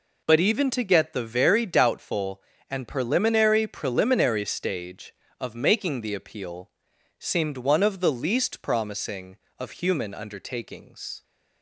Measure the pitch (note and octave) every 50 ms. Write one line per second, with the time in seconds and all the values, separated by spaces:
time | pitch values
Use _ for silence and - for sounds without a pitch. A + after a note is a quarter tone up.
0 | _ _ _ _ _ - D#3+ D#3 F#3 G#3 G#3+ A3+ C#4+ C4+ - B3+ A3+ F3+ F#3 D#3+
1 | D3+ - - C3 A#2 A2+ A2 A#2+ C3 D#3+ G3 A#3 A#3 F#3 - D3+ B2+ A#2+ E2+ -
2 | - - A2+ G#2 G2 F#2+ G2 _ _ _ _ _ _ _ C3+ C3 B2 - - C#3
3 | B2 A#2 C#3 F3 G#3 A3+ A3 A3 A3 G#3+ G#3+ A3 A3 A3 - - - C3+ A#2+ C#3
4 | G#3 B3 C4 G#3 D3+ B2+ A2+ G#2+ G#2 - - - - A2 G2 F2+ F2 F2+ F#2 -
5 | - - _ _ _ _ _ _ C3 B2 A2 A#2 B2+ E3 A3 A3+ - F3 C#3+ B2
6 | G#2 G#2+ G2+ G2 _ - - G#2+ F#2+ F2 E2+ F2+ F#2 _ _ _ _ _ _ _
7 | _ _ _ _ - - - F3 D#3 D3+ C#3 B2+ A#2+ C3+ D3 E3+ G3 G#3+ G3 F3+
8 | F3+ E3 C3+ A#2 C3 F3 G#3+ B3+ B3 - - - - - B2+ A2+ A2 G#2 G#2 -
9 | - - G#2 F#2+ F#2 F#2 F#2+ _ _ _ _ _ B2+ A#2+ - - - F3+ F3+ D3
10 | A2+ G2+ G2+ E2 A2 G#2 G2+ G2 - - C3 A#2+ A#2+ - - F2 F#2+ G#2+ - -
11 | - - - - _ _ _ _ _ _ _ _